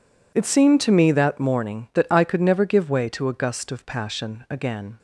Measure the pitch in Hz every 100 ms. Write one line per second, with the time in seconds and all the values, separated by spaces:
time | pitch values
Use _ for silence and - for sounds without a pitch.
0 | _ _ _ - - 285 285 285 - 185
1 | 160 143 143 - 135 127 110 107 120 -
2 | - 170 170 180 180 185 202 202 160 135
3 | 117 - 135 123 127 120 - 123 - 127
4 | 107 - 110 110 - 139 135 107 101 113